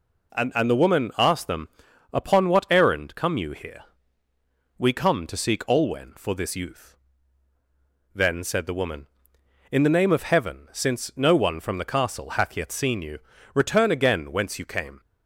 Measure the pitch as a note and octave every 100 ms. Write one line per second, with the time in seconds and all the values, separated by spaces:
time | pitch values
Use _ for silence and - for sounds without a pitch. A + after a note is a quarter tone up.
0 | _ _ _ - A#2+ A#2 A#2 A#2+ F3+ E3+
1 | A#2 - B2+ E3+ - E2 D#2 _ _ _
2 | _ C#3 - G3 F#3 F#3 - F3+ D3 D2+
3 | D2 - E3+ D3 D#2 - - D#2 - _
4 | _ _ _ _ _ _ _ _ B2 B2
5 | F#3+ B2 D#2+ G2+ - G#2+ - C3+ C#3 C#2
6 | C2 - - F#2+ E2 F#2 E2+ - - _
7 | _ _ _ _ _ _ _ _ _ _
8 | _ F#2+ F#2 E2+ F2+ G2 F2 F2+ F2+ D2+
9 | C#2+ _ _ _ _ _ _ C3+ D3 E3+
10 | F#3+ D#3 - E3 G2+ C2+ D2 - C#3 B2
11 | - - C#3 E3+ F#2+ D#2+ - F#2 - C3+
12 | B2 - C#2 - G2+ - D#2+ - C3+ A2
13 | D#2 D2+ _ _ - C#3 - G#3 A3 D3
14 | C3 G2 C#2+ E2 G2+ - E2 F#2+ D#2 C#2
15 | _ _